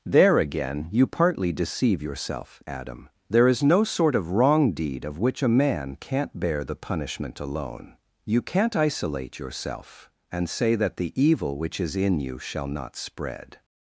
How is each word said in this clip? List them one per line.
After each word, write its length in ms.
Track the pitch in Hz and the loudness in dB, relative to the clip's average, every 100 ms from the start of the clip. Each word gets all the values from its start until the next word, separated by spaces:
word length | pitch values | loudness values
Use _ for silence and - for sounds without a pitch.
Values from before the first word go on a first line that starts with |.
"There 340 | - 139 196 139 | 6 6 8 6
again 500 | 78 78 67 73 82 | 2 -2 -4 -4 -2
you 140 | 107 | 2
partly 460 | 131 - 175 - 90 | 2 4 0 2 -2
deceive 500 | 82 85 - 123 87 | -2 -4 0 0 0
yourself, 640 | 73 69 - 62 - - | -2 -8 -6 -8 -8 -16
Adam. 440 | - 67 64 62 62 _ _ | -12 -10 -10 -14 -18 _ _
There 180 | 113 123 | 6 6
is 140 | 123 | 6
no 220 | 143 180 | 4 4
sort 320 | 214 - 160 | 2 2 2
of 160 | 123 85 | 2 0
wrong 400 | 98 131 156 135 | 4 4 6 2
deed 340 | 78 78 65 | 2 -4 -4
of 140 | 76 76 | -6 -2
which 240 | 120 127 | -2 0
a 40 | 123 | 2
man 480 | 120 143 87 69 | 2 2 -2 -6
can't 420 | 69 - 135 139 87 | -10 -6 -4 -4 -4
bear 240 | 85 76 | -2 -2
the 120 | 71 | -4
punishment 640 | 73 - 87 69 - 69 - | -8 -4 -4 -4 -6 -8 -6
alone; 560 | 69 73 65 58 - - _ _ | -6 -6 -6 -10 -16 -20 _ _
you 160 | - 117 | -2 -2
can't 340 | - 185 226 | 0 -2 0
isolate 640 | 180 156 - 80 69 65 - | 0 0 0 -4 -4 -8 -10
yourself 680 | 65 - 71 55 - - - _ _ | -10 -8 -8 -10 -14 -20 -20 _ _
and 180 | 90 87 | -4 -4
say 260 | - 113 | 0 2
that 220 | 113 98 - | 2 0 -2
the 160 | 85 123 | -4 2
evil 360 | 147 143 78 71 | 2 2 -2 -4
which 220 | 82 - | -6 -4
is 160 | 82 | -4
in 240 | 90 98 82 | 0 2 2
you 200 | 65 64 | 0 -8
shall 280 | - - 69 | -8 -6 -4
not 280 | 71 62 | -6 -8
spread. 640 | - - - 71 50 - - _ _ | -10 -12 -8 -8 -8 -14 -20 _ _